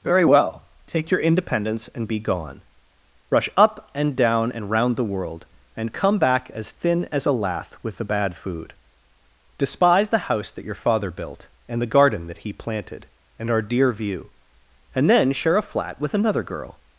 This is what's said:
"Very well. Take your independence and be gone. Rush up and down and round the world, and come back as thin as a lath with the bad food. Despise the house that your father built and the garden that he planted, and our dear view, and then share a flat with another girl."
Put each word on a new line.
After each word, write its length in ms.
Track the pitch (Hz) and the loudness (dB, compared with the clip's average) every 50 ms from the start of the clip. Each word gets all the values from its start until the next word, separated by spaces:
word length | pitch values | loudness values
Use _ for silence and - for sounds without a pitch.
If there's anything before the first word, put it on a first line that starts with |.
| - | 0
"Very 220 | 135 175 185 175 | 2 2 4 6
well. 400 | 147 139 143 117 87 - - - _ _ - _ | 6 6 6 6 2 -4 -10 -20 _ _ -20 _
Take 260 | - - 160 160 - | -4 -4 -4 0 0
your 80 | 190 143 | 0 2
independence 680 | 151 165 165 170 175 - 131 107 104 110 110 110 - - | 2 2 2 2 0 0 -2 -2 0 -2 -4 -4 -6 -10
and 180 | - 117 117 | -8 -8 -4
be 120 | 107 110 107 | -4 -4 -4
gone. 440 | 110 110 95 87 80 69 67 - - _ _ _ _ _ _ _ _ _ _ _ _ _ | 0 -2 -2 -2 -4 -10 -12 -16 -20 _ _ _ _ _ _ _ _ _ _ _ _ _
Rush 200 | 135 117 - - - | 0 0 0 0 4
up 340 | - 208 220 - - - _ - | 4 4 4 4 -8 -20 _ -6
and 220 | 139 151 151 135 | -2 -2 -2 2
down 360 | 127 123 113 117 113 113 117 | 2 2 2 2 2 0 -2
and 180 | - 117 107 98 | -4 -6 -4 0
round 260 | 110 110 120 123 120 | 0 2 2 2 0
the 140 | 131 120 104 | -2 -2 -2
world, 360 | 98 95 92 80 82 82 - _ _ - _ _ _ | -2 -4 -4 -6 -8 -12 -14 _ _ -20 _ _ _
and 180 | 113 113 117 - | -8 -8 -6 -4
come 240 | - - 196 214 | 0 0 2 2
back 320 | 196 165 160 127 127 - - | 2 2 2 2 0 -2 -6
as 200 | - 110 107 - | -10 -10 -10 -10
thin 360 | - _ - 170 170 170 175 - | -10 _ 0 0 0 0 -2 -2
as 140 | 151 143 - | -4 -2 0
a 60 | 156 | 0
lath 440 | 135 117 104 92 87 82 - - - - - | 0 0 0 -2 -2 -4 -8 -10 -18 -10 -10
with 140 | 113 - | -10 -6
the 80 | - 110 | -6 -4
bad 300 | 101 110 104 101 98 87 | -2 0 0 0 -2 -4
food. 380 | - - 98 87 80 - - - _ _ _ _ _ _ _ _ _ _ _ _ _ _ _ _ | -6 -8 -6 -6 -6 -8 -12 -16 _ _ _ _ _ _ _ _ _ _ _ _ _ _ _ _
Despise 520 | - 135 - - - 180 175 175 190 214 208 | -4 -4 -4 0 2 4 4 4 4 2 0
the 200 | - 202 - - | -2 -4 0 -2
house 220 | 123 107 101 - | -2 -2 -2 -6
that 140 | - - - | -12 -12 -10
your 80 | 101 101 | -8 -10
father 380 | - - 127 113 110 101 92 | -2 0 2 2 2 0 -4
built 380 | 82 - 85 76 69 - - - _ _ _ | -6 -6 -10 -10 -10 -14 -18 -20 _ _ _
and 140 | - 117 120 | -8 -4 -4
the 120 | 120 113 123 | -4 2 4
garden 340 | 139 143 135 113 87 85 | 4 6 4 2 -2 -6
that 120 | 85 82 - | -8 -12 -10
he 140 | - 110 98 | -10 -10 -10
planted, 540 | - - 117 110 107 101 - - - - _ _ _ _ _ _ | -8 -8 -6 -6 -6 -6 -8 -14 -14 -16 _ _ _ _ _ _
and 120 | - 113 117 | -8 -2 0
our 120 | 117 110 | 0 0
dear 300 | 107 104 120 123 135 127 | 0 0 2 2 2 2
view, 400 | 110 98 110 101 95 80 - - _ _ _ _ _ _ _ _ _ _ _ _ - | 2 -2 -4 -4 -4 -6 -8 -14 _ _ _ _ _ _ _ _ _ _ _ _ -2
and 140 | 131 135 175 | 0 4 4
then 220 | 226 226 139 131 | 4 4 4 2
share 260 | 139 - - 165 170 | 0 0 0 2 0
a 40 | 208 | 0
flat 380 | 214 - - 104 85 87 - - | 0 -2 -6 -6 -6 -6 -6 -6
with 140 | 143 143 - | -6 -2 -2
another 300 | 196 214 226 180 127 90 | 0 0 0 0 -2 -4
girl." 360 | - 90 76 65 62 - - _ _ _ | -4 -8 -10 -10 -12 -16 -20 _ _ _